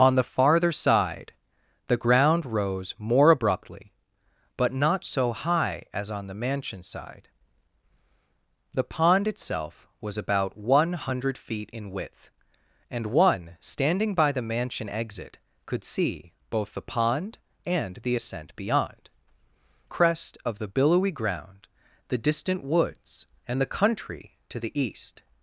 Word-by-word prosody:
On 130 0 +7
the 130 -2 +2
farther 165 +6 +5
side 155 - +2 0.6
the 120 -1 +1
ground 140 +8 +5
rose 100 -6 -2
more 125 +8 +5
abruptly, 110 - +1 0.6
but 125 0 +1
not 155 +7 +2
so 125 -3 +2
high 155 - -1
as 100 +1 -3
on 100 -2 -6
the 100 +2 -10
Mansion 130 -6 -3
side. 90 - -8 1.5
The - - +1
pond 180 +5 +3
itself 80 - -4
was 105 -1 -3
about 100 -2 -1
one 140 +10 +4
hundred 135 -3 -3
feet 105 -2 -7
in 105 -4 -10
width; 95 - -9 0.6
and 115 -2 -5
one 90 - +3
standing 190 +9 +1
by 155 -4 +4
the 135 -2 -3
Mansion 115 -1 -3
exit 105 -2 -6 0.3
could - - -4
see - - -1 0.2
both 110 -2 -3
the - - -6
pond 130 - -1 0.3
and 160 - -2
the 125 +1 -1
ascent 85 -9 -3
beyond, - - -2 0.8
crest 170 -1 +2
of 115 -3 -3
the 110 - -5
billowy 155 - +3
ground, 100 - -5 0.4
the 125 - -1
distant 155 +7 0
woods 165 +5 -1 0.2
and 125 +2 -2
the 135 - -1
country 215 +2 -1
to - - -7
the - - -5
east. - - -4
125 Hz, 135 wpm, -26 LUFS, 105-155 Hz, 1.5 s, On